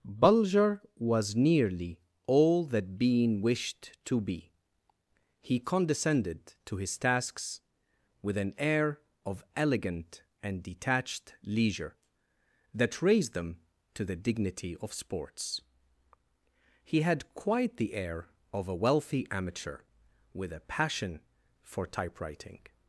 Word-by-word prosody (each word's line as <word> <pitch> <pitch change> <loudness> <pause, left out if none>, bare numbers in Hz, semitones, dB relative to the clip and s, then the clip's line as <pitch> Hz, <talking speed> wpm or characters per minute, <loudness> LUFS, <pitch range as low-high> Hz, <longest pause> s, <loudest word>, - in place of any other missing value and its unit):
Bulger 205 - +6 0.2
was 110 -3 +1
nearly 100 - +3 0.2
all 160 +6 +6
that 105 - -2
Bean 120 -2 +4
wished 120 +3 -1
to 125 - +1
be. 85 -5 -6 0.9
He 125 - 0
condescended 150 - 0
to - - -6
his 95 0 -3
tasks 125 -1 0 0.6
with 100 0 -2
an 100 -2 -2
air 150 0 +2 0.3
of 100 -1 -6
elegant 100 - -1 0.2
and 95 -3 -6
detached 130 +9 -2
leisure 105 -1 -1 0.8
that 120 +8 0
raised 205 0 +5
them 85 -1 -6 0.3
to 110 - -4
the 95 -2 -4
dignity 95 -3 -3
of - - -8
sports. - - -5 1.2
He 160 -1 +2
had 165 -3 0
quite 230 +2 0
the 110 -3 -2
air 85 -4 -6 0.3
of 100 -1 -4
a 90 - -3
wealthy 145 - +2
amateur 90 -3 -6 0.5
with 95 -2 -8
a 80 0 -11
passion 105 - -2 0.4
for - - -7
typewriting. - - -8
115 Hz, 115 wpm, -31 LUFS, 95-150 Hz, 1.2 s, Bulger